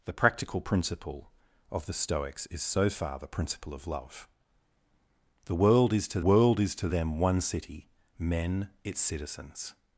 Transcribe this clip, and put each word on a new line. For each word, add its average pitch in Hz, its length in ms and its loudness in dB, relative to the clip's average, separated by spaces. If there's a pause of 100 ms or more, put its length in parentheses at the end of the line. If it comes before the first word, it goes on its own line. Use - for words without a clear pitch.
The 98 80 -8
practical - 480 2
principle - 680 -4 (380)
of - 160 -6
the 92 80 -8
Stoics 71 540 -4
is - 160 -8
so 98 260 2
far 69 300 -6
the - 80 -14
principle - 460 -6
of 71 140 -10
love. 69 400 -10 (1200)
The 92 100 -4
world 110 380 6
is 104 160 0
to 92 120 -2
world 104 400 6
is 98 160 0
to 92 120 -4
them 80 300 0
one 92 220 2
city, 78 480 -8 (300)
men 85 520 -2 (140)
its - 160 -6
citizens. - 760 -8 (240)